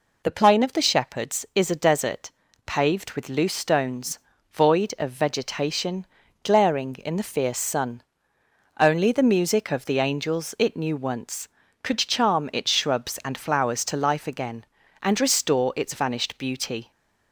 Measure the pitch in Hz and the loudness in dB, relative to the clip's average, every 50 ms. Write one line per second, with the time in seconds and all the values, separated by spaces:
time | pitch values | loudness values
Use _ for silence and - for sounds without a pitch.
0 | _ _ _ _ _ 160 - - 214 208 208 214 240 262 _ 320 294 - - 147 | _ _ _ _ _ -6 0 6 6 6 8 6 2 2 _ 0 0 2 2 2
1 | 120 _ - 123 113 - - - - _ _ 202 185 - 175 156 - 165 151 143 | 0 _ -8 -8 -8 -6 -6 -8 -8 _ _ 0 0 0 -2 2 4 4 4 4
2 | - 120 - - - - _ _ _ _ _ _ _ - - 147 143 147 175 196 | 0 -4 -6 -6 -12 -20 _ _ _ _ _ _ _ -4 0 2 2 2 2 0
3 | - - - 143 - - 135 143 156 - - - - - 165 143 135 127 127 123 | -6 -8 -10 -8 -8 -4 -2 0 0 0 -2 -6 0 2 2 2 2 -2 -6 -8
4 | 127 - - - _ _ _ _ _ _ _ - 156 151 160 180 202 208 - - | -8 -10 -10 -12 _ _ _ _ _ _ _ 4 6 6 6 4 2 -4 -4 -6
5 | 156 131 127 - 156 147 - 139 131 - - - 143 151 - - - 180 180 190 | -6 -6 -2 -2 -2 0 0 -4 -8 -8 -4 -4 -4 -4 -2 -4 -4 -4 -6 -6
6 | 185 _ _ _ _ _ _ _ _ - 202 214 208 180 151 139 131 131 131 - | -10 _ _ _ _ _ _ _ _ 4 4 6 6 4 2 0 -4 -6 -10 -8
7 | - - 165 160 - - - 147 135 127 123 - - - - 147 135 123 120 120 | -8 -6 -4 -4 -6 -4 -2 -2 -2 -2 -2 -4 -6 -2 -2 -2 -2 -4 -6 -12
8 | _ _ _ _ _ _ _ _ _ _ _ _ _ _ _ - 156 156 156 170 | _ _ _ _ _ _ _ _ _ _ _ _ _ _ _ 4 4 4 4 4
9 | 185 226 240 - 269 240 202 180 175 170 - 214 - - 147 127 - - 135 135 | 2 2 4 4 4 4 4 4 4 2 0 0 0 -2 -4 -4 -2 -2 0 0
10 | 131 139 143 147 - 156 160 165 160 - - - 226 233 - 170 160 156 156 139 | 0 0 -2 -4 -2 -2 -4 -4 -4 -8 -2 -2 -2 -2 0 -4 -4 -4 -4 -4
11 | 127 131 123 117 - - - - - _ _ _ _ _ _ _ - - 247 220 | -4 -6 -6 -6 -8 -10 -12 -12 -12 _ _ _ _ _ _ _ -6 -4 -2 -2
12 | - - - - 240 214 180 156 147 - - - - - - - - 151 131 120 | -2 -2 0 0 2 2 2 0 -2 -2 -6 -4 -2 0 -2 0 0 0 0 0
13 | - - - - - 139 131 - - - 151 139 131 120 120 123 - - - 143 | -2 -6 -12 -8 -8 -8 -8 -8 -4 -2 0 0 2 0 -2 -4 -4 -4 -2 0
14 | 143 143 147 151 - 156 127 - 131 120 113 113 110 _ _ _ _ _ _ _ | 0 0 0 -2 -4 -10 -8 -8 -8 -8 -10 -12 -16 _ _ _ _ _ _ _
15 | - 190 208 - 262 269 - - - - 147 127 127 131 - - 139 - - - | -2 0 0 2 2 0 0 0 2 2 2 2 2 0 -2 -4 -6 -6 -4 -2
16 | 139 127 120 120 - - - _ 135 131 131 127 - - 127 113 113 _ _ _ | -2 -2 -2 -4 -6 -6 -6 _ -6 -6 -4 -6 -6 -6 -6 -10 -10 _ _ _
17 | _ _ _ _ _ _ | _ _ _ _ _ _